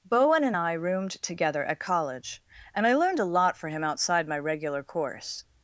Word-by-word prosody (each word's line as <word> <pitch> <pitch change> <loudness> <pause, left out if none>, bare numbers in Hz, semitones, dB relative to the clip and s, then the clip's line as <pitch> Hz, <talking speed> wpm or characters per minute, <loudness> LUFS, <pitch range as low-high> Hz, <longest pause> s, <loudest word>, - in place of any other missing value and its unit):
Bowen 275 +10 +5
and 255 -9 +1
I 170 -1 0
roomed 185 +3 -2
together 155 -4 -1
at 155 - -3
college, 130 - -3 0.3
and 205 +3 +3
I 245 - +6
learned 350 +5 +3
a 205 - +2
lot 180 +1 +3
for 165 - -9
him 155 0 -5
outside 165 +2 +1
my 150 -1 -3
regular 150 -2 -3
course. - - -6
170 Hz, 190 wpm, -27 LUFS, 155-195 Hz, 0.3 s, I